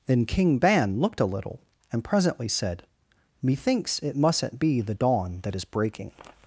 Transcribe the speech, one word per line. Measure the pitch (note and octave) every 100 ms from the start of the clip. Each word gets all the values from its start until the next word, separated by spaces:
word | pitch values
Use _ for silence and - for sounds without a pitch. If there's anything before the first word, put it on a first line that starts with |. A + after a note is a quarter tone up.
Then | - B2+
King | A#2 - F#3 C3
Ban | F3+ G#3 G#2 G2
looked | G3 -
a | G#2
little | F#2+ - - _ _ _
and | A#2
presently | - G3+ F3 - A2+
said: | - G2 F2 _ _ _ _ _ _
"Methinks | B2+ C3+ B3+ B3+ - -
it | D3 C#3
mustn't | D#3 E3 B2 B2
be | D#3 B2+
the | G#2+
dawn | G2+ B2+ A#2 F2+ F2+
that | G2+ F#2
is | -
breaking." | A2 A2 - G2+ - - -